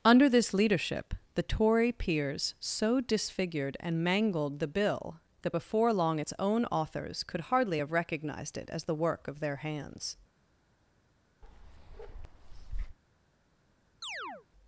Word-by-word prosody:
Under 245 +5 +10
this 245 -5 +5
leadership 195 - +1 0.2
the 175 - +1
Tory 225 +5 +4
peers 150 - -1
so 230 +5 +1
disfigured 185 - -2
and 165 -1 -2
mangled 175 -7 +1
the 165 - -1
Bill 200 0 -1 0.3
that 175 - -3
before 220 +7 +2
long 160 -5 +1
its 150 - -4
own 215 +5 +2
authors 155 -8 -3
could 180 - -6
hardly 255 -6 +2
have 145 +1 -3
recognized 155 -3 -3
it - - -10
as 165 -1 -6
the 165 - -1
work 160 +1 -1
of 145 - -10
their 145 -2 -2
hands. 150 0 -7
170 Hz, 120 wpm, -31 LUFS, 155-220 Hz, 0.3 s, Under